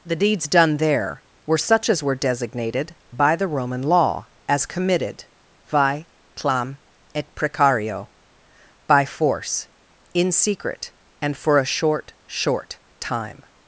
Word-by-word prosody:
The 170 -1 -3
deeds 200 -3 +1
done 165 -2 +5
there 155 -1 0 0.2
were 160 +1 +2
such 225 +8 +3
as 205 -9 +2
were 140 -2 0
designated 125 +3 -3 0.2
by 145 +5 +4
the 195 +3 -1
Roman 125 -5 -4
law 170 +3 +2 0.2
as 145 -1 +2
committed 185 -1 -2 0.4
vi, 145 +2 +1 0.3
clam, 135 -1 -2 0.3
et 150 -1 -6
precario 135 -8 +1 0.8
by 140 -2 +6
force, 145 +1 -1 0.5
in 180 +1 +2
secret, 200 +3 0 0.3
and 145 -1 -1
for 145 +1 +3
a 135 - +1
short 155 +2 0
short - - -2 0.2
time. - - -6
150 Hz, 125 wpm, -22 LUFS, 135-170 Hz, 0.8 s, by